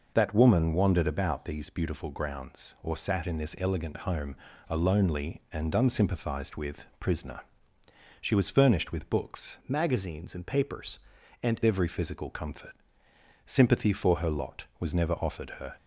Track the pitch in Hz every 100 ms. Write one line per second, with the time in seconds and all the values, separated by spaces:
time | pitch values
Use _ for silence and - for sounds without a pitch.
0 | _ - 104 104 123 90 82 80 98 87
1 | 80 78 92 69 - 78 73 - 80 73
2 | 78 71 73 69 67 - - - 80 80
3 | - 92 82 82 76 - 95 92 78 73
4 | - 85 71 69 - - - 82 87 101
5 | 95 73 76 - _ 80 80 101 127 -
6 | 101 80 - 69 69 - 73 73 - _
7 | - 85 - - - _ _ _ - _
8 | - - - 104 92 - 135 87 - 80
9 | - 107 - - - - - 147 165 120
10 | 95 78 80 87 87 143 139 - - -
11 | - - - _ 120 113 113 95 87 -
12 | 85 82 71 - 78 76 - - _ _
13 | _ _ _ _ - - 123 117 107 95
14 | 95 85 85 76 65 - - _ 82 85
15 | 82 85 80 - 69 - 67 -